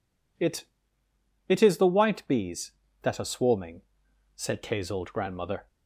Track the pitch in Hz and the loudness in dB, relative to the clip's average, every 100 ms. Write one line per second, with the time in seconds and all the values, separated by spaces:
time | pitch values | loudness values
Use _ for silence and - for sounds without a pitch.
0 | _ _ _ _ 165 - - _ _ _ | _ _ _ _ -2 -2 -16 _ _ _
1 | _ _ _ _ - 190 220 165 185 185 | _ _ _ _ -2 4 4 6 4 4
2 | 220 - - 131 90 85 - _ _ _ | 2 0 0 0 0 -8 -12 _ _ _
3 | 127 - 104 - 127 110 85 85 _ _ | -6 -4 -8 0 2 2 -2 -14 _ _
4 | _ _ _ - - 113 - 107 90 98 | _ _ _ -12 -6 -6 -4 -6 -4 -6
5 | 87 - 98 90 87 98 - _ | -6 -6 -8 -8 -6 -8 -10 _